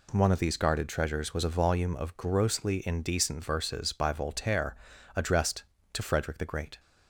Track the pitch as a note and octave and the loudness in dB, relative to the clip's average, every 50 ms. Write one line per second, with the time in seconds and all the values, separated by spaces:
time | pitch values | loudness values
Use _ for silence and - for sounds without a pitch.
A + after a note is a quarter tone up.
0 | _ - - G2+ G2 F#2+ F#2+ - - D#2+ - - F2 D#2+ D#2+ D#2 D#2+ D2+ - - | _ 0 2 4 6 6 6 4 2 -2 0 2 2 2 2 2 -2 -4 -2 -2
1 | D#2+ D#2 D2+ D2+ D2+ - - E2+ F2 E2 E2 F2+ E2+ E2+ F2+ F2+ F2+ F2+ E2 - | 0 0 0 -4 -4 -4 -4 -2 -2 0 2 4 4 4 4 2 0 -2 -2 -4
2 | D#2+ E2 - - - F2+ F#2 G2 G#2+ A2+ - - - G#2 G2 F#2 - F2 E2+ E2+ | -6 -8 -8 -6 -4 0 2 2 2 2 0 -2 -2 -2 -2 -2 -2 -2 -2 -2
3 | D#2+ - F2 F2 - - D2 D#2+ D#2+ - D#2 D#2+ - - D#2+ - - - - _ | -2 -2 0 0 0 0 -2 -6 -4 -2 -2 -2 -2 -4 -6 -4 -6 -6 -2 _
4 | D2+ D2+ D2+ - D2 C#2+ - - - A2 G#2+ F2 C#2+ C#2+ - - - - - - | 0 0 0 -2 -4 -4 -4 -4 -2 0 0 0 0 -2 -6 -10 -20 -20 -20 -20
5 | - - - F#2+ - - F#2 E2 D#2+ - - - - _ _ _ _ _ - - | -20 -6 -4 -4 0 2 2 4 2 2 -4 -6 -12 _ _ _ _ _ -8 -6
6 | - - - D2+ D2 - D#2 - E2 - - D2+ D2 - - - _ _ _ _ | -2 2 0 0 0 -2 -6 -8 -8 -6 -6 -8 -8 -8 -14 -20 _ _ _ _
7 | _ | _